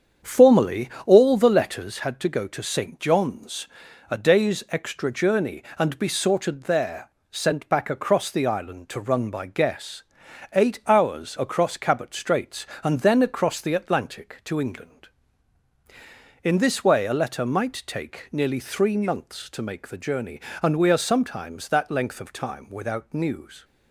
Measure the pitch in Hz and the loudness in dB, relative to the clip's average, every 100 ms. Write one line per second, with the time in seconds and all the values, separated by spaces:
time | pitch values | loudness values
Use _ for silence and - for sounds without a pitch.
0 | _ _ - - 262 214 95 92 127 - | _ _ -6 8 10 10 4 -4 -8 -8
1 | - 202 262 240 240 185 - - 92 - | 8 8 8 4 4 4 2 -8 -10 -8
2 | 139 127 180 131 101 - - - 98 - | -8 -4 -4 -4 -6 -10 -6 -4 -6 -8
3 | 147 175 165 - - - - - - - | 0 2 2 -6 -14 -14 -14 -20 -20 -20
4 | - 113 113 196 214 180 - 160 - - | -10 0 4 4 4 -2 -6 -8 -8 -6
5 | 139 - 180 214 139 76 - - 160 135 | -6 0 0 0 -2 -8 -16 -2 -2 0
6 | 190 - 185 190 - 143 131 165 107 82 | -4 0 0 0 -2 -8 -2 -2 -2 -8
7 | - _ _ - 165 151 - 151 - 135 | -16 _ _ -4 -2 -2 2 0 2 -8
8 | - 202 - 160 127 104 87 92 87 120 | 2 2 2 -2 -2 -2 -6 -16 -12 -10
9 | 107 127 113 95 92 123 143 - - - | -2 0 0 -6 -6 0 0 -2 -14 -18
10 | _ _ - - - 190 240 - - 214 | _ _ -20 -20 -2 2 2 0 4 4
11 | 143 78 80 - 131 - 170 - - 135 | 4 -4 -12 -6 -4 0 -2 -2 0 0
12 | - - - 156 - - - - 156 147 | -2 -10 0 0 -2 -14 -16 -6 -2 2
13 | 202 247 254 - 175 - 156 170 - 165 | 4 4 2 0 -2 -2 -4 -4 0 -2
14 | 98 - - - - 156 131 90 - _ | -2 -14 -20 -20 -6 -4 -4 -6 -18 _
15 | - _ _ _ _ _ _ _ _ - | -20 _ _ _ _ _ _ _ _ -20
16 | - - - _ 170 180 254 - 190 131 | -20 -20 -20 _ -2 2 0 2 4 4
17 | 101 135 147 - 123 160 254 - - 107 | 2 -2 -2 -4 -2 -2 -4 -8 -10 -12
18 | 78 - - 147 139 131 - - 208 208 | -12 -16 -10 -4 -2 -4 -8 -2 0 0
19 | 202 143 - - - - 107 95 - 95 | -2 -4 -8 -18 -14 -10 -10 -10 -12 -10
20 | 147 135 101 76 - - 165 151 175 170 | -6 -6 -6 -12 -16 -2 -2 2 2 2
21 | - 247 247 107 85 82 - 151 - 139 | 2 0 0 -6 -12 -14 -2 -2 0 -4
22 | 127 - 104 - 127 - 117 98 107 113 | -4 -8 -16 -10 -10 -10 -14 -10 -8 -8
23 | _ 151 165 117 - - _ _ _ | _ -6 -4 -6 -12 -20 _ _ _